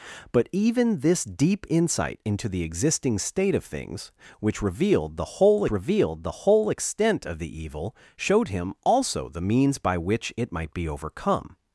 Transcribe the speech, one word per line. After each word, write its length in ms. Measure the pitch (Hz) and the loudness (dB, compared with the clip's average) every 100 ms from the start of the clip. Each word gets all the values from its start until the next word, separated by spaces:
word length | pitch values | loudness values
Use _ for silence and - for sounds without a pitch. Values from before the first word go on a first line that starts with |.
| - - - | -16 -18 0
But 180 | 120 - | 2 2
even 480 | 190 220 240 240 185 | 2 2 2 2 2
this 240 | 147 180 | 2 2
deep 420 | 107 90 156 202 - | -2 2 2 2 2
insight 500 | 165 170 - 76 - | 2 2 0 -2 -4
into 240 | 107 101 107 | -2 -2 -2
the 140 | 90 | -2
existing 560 | 82 82 139 - 139 101 | -4 0 0 2 0 0
state 360 | - - 196 | -2 0 2
of 80 | 127 | 0
things, 480 | - 73 55 - - _ - - | -2 -10 -8 -10 -12 _ -20 -2
which 220 | 107 - | -2 0
revealed 560 | 104 90 202 127 78 80 | -2 0 2 2 2 -6
the 220 | 82 - | -8 4
whole 260 | 196 208 170 | 4 6 2
revealed 540 | 104 110 208 98 82 | -2 0 2 2 -2
the 220 | 85 - | -8 -2
whole 260 | - 220 214 | 2 4 2
extent 560 | - - - 220 175 - | -4 -6 0 0 0 -4
of 140 | 80 | -8
the 240 | 80 80 | -8 -8
evil, 320 | 78 73 90 _ - - | -10 -8 -8 _ -20 -10
showed 340 | - 208 220 | 2 2 2
him 240 | 98 90 - | -2 -4 -2
also 460 | - 240 - - 62 | 2 2 0 -6 -6
the 120 | 85 | -4
means 360 | 92 117 139 135 | 0 4 2 2
by 200 | 95 90 | -2 -2
which 360 | 85 113 - - | 0 -2 -2 -6
it 140 | - | -6
might 220 | 82 80 | -6 -6
be 140 | - 82 | -4 -4
overcome. 680 | 73 78 - 202 185 - - _ | -6 -10 -6 -2 -2 -4 -20 _